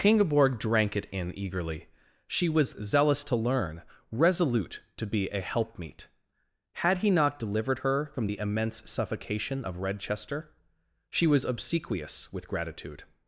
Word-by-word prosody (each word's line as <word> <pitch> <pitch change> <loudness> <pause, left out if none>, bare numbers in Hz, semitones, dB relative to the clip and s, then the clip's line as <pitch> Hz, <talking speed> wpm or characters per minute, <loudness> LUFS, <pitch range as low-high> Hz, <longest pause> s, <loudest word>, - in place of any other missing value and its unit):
Ingeborg 150 - +5
drank 110 -1 +2
it 100 0 -2
in 90 -2 -4
eagerly. 85 -4 -5 0.4
She 175 - +1
was 155 -4 +3
zealous 145 +7 +3
to 140 -4 +1
learn; 110 -9 -1 0.3
resolute 140 - +2 0.2
to - - -4
be 100 -2 -1
a 100 - -3
helpmeet. 110 -4 -5 0.7
Had 180 +2 +2
he 210 - +2
not 150 -6 +3
delivered 110 +3 -2
her 135 +3 0
from 125 -7 -4
the 105 0 -3
immense 110 +2 -1
suffocation 125 +5 -1
of 90 -5 -7
Redchester? 105 - -3 0.6
She 170 - +3
was 145 -3 +4
obsequious 125 - 0
with - - -8
gratitude. - - -7
115 Hz, 140 wpm, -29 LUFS, 100-145 Hz, 0.7 s, Ingeborg